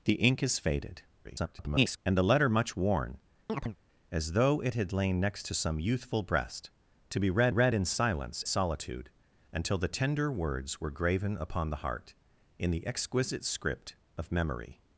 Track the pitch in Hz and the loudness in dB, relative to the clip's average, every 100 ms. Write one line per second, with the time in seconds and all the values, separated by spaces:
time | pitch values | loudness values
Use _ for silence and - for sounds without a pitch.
0 | - 104 117 131 131 - - 71 - - | 2 4 4 4 0 0 0 0 -4 -12
1 | - _ - - 82 - 73 101 123 - | -20 _ -16 -6 -6 -6 -2 2 2 0
2 | - 95 92 139 139 110 113 - 95 90 | 0 4 4 4 4 2 0 -2 0 0
3 | 60 67 _ _ - 220 120 101 _ _ | -2 -10 _ _ -6 -6 -6 -10 _ _
4 | _ 87 78 90 131 151 123 120 90 95 | _ -4 0 4 4 4 0 -2 -2 0
5 | 95 92 101 - - - 82 78 87 127 | 2 2 0 -2 -6 -2 0 0 0 -2
6 | - 110 92 78 60 - - _ _ _ | -2 -4 0 0 0 -12 -16 _ _ _
7 | _ 98 95 90 123 113 127 113 90 - | _ 0 2 4 4 6 4 4 0 2
8 | 117 78 62 - - 104 90 73 - 62 | 0 0 -4 -8 -2 0 0 -2 -6 -10
9 | - _ _ _ _ 82 85 95 90 - | -10 _ _ _ _ -4 0 0 0 0
10 | 135 147 147 117 80 67 67 - 78 69 | 0 0 -2 0 -2 -2 -6 -6 -6 0
11 | 85 92 104 104 - 90 80 76 67 60 | 2 2 0 -4 -4 -2 -2 -2 -4 -6
12 | - - _ _ _ - 87 85 - - | -10 -20 _ _ _ -4 0 0 -2 -6
13 | - 127 127 - - - - 65 - - | -2 -2 -2 -4 -6 -4 -4 -4 -10 -20
14 | _ - 78 87 80 60 55 - _ | _ -10 -2 0 0 -2 -8 -18 _